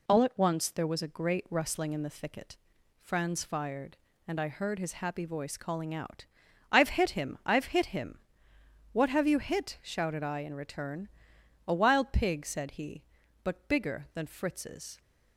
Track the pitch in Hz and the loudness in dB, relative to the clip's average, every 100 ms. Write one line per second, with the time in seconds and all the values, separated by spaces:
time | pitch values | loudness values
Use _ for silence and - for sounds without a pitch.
0 | - 208 254 - 185 160 - - 160 160 | 6 6 6 4 2 2 -2 -2 0 -2
1 | 160 - 170 180 - 170 156 - 156 151 | -4 -2 0 0 0 -4 -2 -4 -2 -2
2 | 147 - 156 - - - _ _ _ _ | -6 -6 -10 -10 -16 -20 _ _ _ _
3 | - 180 170 170 - 151 147 139 139 - | -4 -2 0 -2 -4 -4 -4 -6 -10 -16
4 | _ _ - 160 156 - 202 208 175 - | _ _ -6 -2 -4 -2 -4 -2 -6 -4
5 | 180 175 170 160 143 - - 165 160 160 | -6 -4 -4 -4 -4 -6 -4 -4 -2 -4
6 | - - - _ _ _ _ 247 285 - | -6 -12 -20 _ _ _ _ 6 6 4
7 | 359 - 135 - - 240 - 349 - 165 | 2 2 -4 -4 2 2 4 0 0 -4
8 | 104 - _ _ _ - - - - 214 | -6 -12 _ _ _ -20 -20 -20 -4 2
9 | 269 285 294 285 - 392 - - - - | 4 4 4 2 2 -2 -2 -14 -8 -4
10 | 160 151 147 147 147 143 143 - 156 151 | -2 -2 -4 -4 -6 -8 -10 -8 -6 -6
11 | 202 - - - _ _ - 175 226 277 | -10 -16 -20 -20 _ _ -2 4 6 6
12 | 269 - 208 151 147 - 139 - 151 147 | 4 2 2 0 -4 -6 -6 -8 -10 -10
13 | _ _ _ _ 190 180 _ 294 190 139 | _ _ _ _ -6 -6 _ 0 2 -6
14 | 143 - 156 - 185 - - - - - | -8 -8 -8 -4 -6 -6 -14 -12 -16 -16
15 | _ _ _ | _ _ _